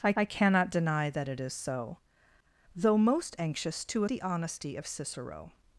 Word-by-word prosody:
I 205 -1 +5
I 210 -1 +4
cannot 195 -3 +4
deny 155 -3 +1
that 145 -2 -4
it 135 0 -6
is 130 0 -5
so, 125 -5 -6 0.8
though 215 +4 +4
most 245 +10 +3
anxious 160 0 -3
to 220 -3 0
the 255 - -3
honesty 165 -5 -4
of - - -9
Cicero. - - -8
170 Hz, 165 wpm, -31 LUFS, 150-210 Hz, 0.8 s, I